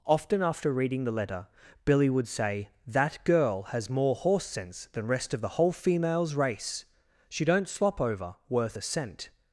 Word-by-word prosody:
Often 155 Hz, +6 st, +3 dB
after 165 Hz, -4 st, +1 dB
reading 130 Hz, 0 st, 0 dB
the 120 Hz, -, -1 dB
letter, 100 Hz, -5 st, -4 dB, 0.4 s
Billy 140 Hz, -1 st, +6 dB
would 130 Hz, -2 st, +1 dB
say: 100 Hz, -2 st, -3 dB, 0.2 s
"That 140 Hz, +5 st, +1 dB
girl 150 Hz, -, +4 dB
has 115 Hz, +2 st, -5 dB
more 135 Hz, 0 st, +2 dB
horse 180 Hz, +3 st, +2 dB
sense 90 Hz, -1 st, -8 dB
than 115 Hz, -1 st, -5 dB
rest 130 Hz, +1 st, -1 dB
of -, -, -2 dB
the 115 Hz, -, -3 dB
whole 170 Hz, +2 st, +3 dB
females 170 Hz, -2 st, +1 dB
race 135 Hz, -8 st, -1 dB, 0.4 s
she 160 Hz, -, -2 dB
don't 180 Hz, +2 st, +3 dB
slop 200 Hz, -3 st, 0 dB
over 100 Hz, -6 st, -3 dB
worth 115 Hz, -3 st, 0 dB
a 110 Hz, -, -9 dB
cent." -, -, -4 dB
130 Hz, 175 wpm, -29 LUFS, 110-165 Hz, 0.4 s, Billy